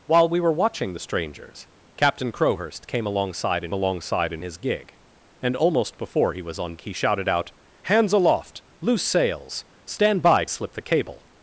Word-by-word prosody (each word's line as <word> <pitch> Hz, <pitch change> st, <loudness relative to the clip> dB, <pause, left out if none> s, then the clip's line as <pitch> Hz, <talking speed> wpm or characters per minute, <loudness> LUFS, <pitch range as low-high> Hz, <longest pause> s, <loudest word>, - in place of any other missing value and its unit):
"While 165 Hz, 0 st, +7 dB
we 170 Hz, +1 st, +1 dB
were 170 Hz, -1 st, +3 dB
watching 170 Hz, -, 0 dB
the 85 Hz, -, -9 dB
strangers, 75 Hz, -5 st, -6 dB, 0.3 s
Captain -, -, +2 dB
Crowhurst -, -, -1 dB
came 120 Hz, -3 st, -2 dB
alongside 100 Hz, -3 st, -1 dB
in 85 Hz, -, -6 dB
alongside 95 Hz, -3 st, -1 dB
in 80 Hz, +1 st, -8 dB
his 90 Hz, -3 st, -9 dB
gig, -, -, -5 dB, 0.5 s
and 125 Hz, 0 st, 0 dB
almost 165 Hz, +1 st, +1 dB
before -, -, 0 dB
he 90 Hz, -1 st, -9 dB
was 80 Hz, -1 st, -8 dB
on 85 Hz, -1 st, -6 dB
he 100 Hz, -, -9 dB
shouted 100 Hz, +2 st, 0 dB
out, 85 Hz, 0 st, 0 dB, 0.3 s
Hands 210 Hz, +1 st, +4 dB
aloft! 195 Hz, -4 st, +3 dB, 0.2 s
Loose 240 Hz, -2 st, +1 dB
sails! -, -, 0 dB, 0.2 s
Stand 210 Hz, -3 st, +2 dB
by 170 Hz, 0 st, +6 dB
slip -, -, -5 dB
the -, -, -8 dB
cable!' -, -, -2 dB
100 Hz, 175 wpm, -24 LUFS, -, 0.5 s, While